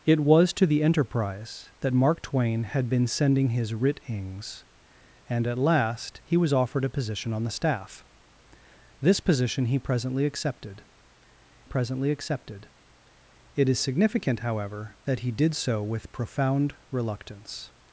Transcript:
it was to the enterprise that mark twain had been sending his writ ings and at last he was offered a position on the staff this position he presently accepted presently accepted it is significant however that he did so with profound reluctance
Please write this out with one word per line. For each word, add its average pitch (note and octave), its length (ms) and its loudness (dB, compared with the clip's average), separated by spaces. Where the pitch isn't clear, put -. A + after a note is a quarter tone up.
it D#3 160 4
was D#3 340 6
to - 120 4
the D3+ 160 2
enterprise A2+ 880 0
that C3 120 0
mark C3 300 4
twain A#2 400 0
had A#2+ 260 -2
been B2 160 2
sending C3+ 440 2
his A#2 260 -2
writ C3 320 0
ings G2 580 -8
and A#2+ 160 0
at A#2+ 140 -2
last B2+ 680 0
he E3+ 120 2
was E3+ 140 2
offered C3 320 2
a C3+ 60 -2
position A2+ 440 -4
on A2 100 -2
the A2+ 80 -2
staff A2+ 520 -4
this F3 200 2
position B2+ 460 2
he B2 120 0
presently B2+ 480 -2
accepted C3 580 -6
presently C3 480 -2
accepted A#2+ 580 -6
it C3+ 140 4
is B2+ 100 2
significant C#3 600 0
however G#2 640 -6
that C3 160 0
he B2 100 -2
did D3 240 2
so A2+ 280 -2
with A2 280 -4
profound C3+ 640 0
reluctance A2 800 -6